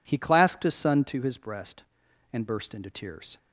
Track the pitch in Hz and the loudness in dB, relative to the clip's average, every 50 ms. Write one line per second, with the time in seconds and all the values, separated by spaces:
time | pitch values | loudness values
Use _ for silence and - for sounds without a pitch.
0 | _ - 151 135 - - 160 165 180 180 - - - 170 - - - 156 143 143 | _ -2 -4 -4 2 4 6 8 8 6 4 0 -2 -2 -2 0 0 2 4 4
1 | 135 - - 135 123 135 123 - _ 110 107 101 90 - - - _ _ _ _ | 2 2 -2 -4 -4 -4 -6 -6 _ -10 -10 -10 -10 -12 -14 -16 _ _ _ _
2 | _ _ _ _ _ _ - 117 110 107 113 107 - - - 107 92 98 _ - | _ _ _ _ _ _ -6 -6 -4 -2 -4 -4 -4 -8 -12 -12 -12 -12 _ -10
3 | 104 95 80 - - - - _ _ _ | -12 -12 -12 -12 -14 -16 -16 _ _ _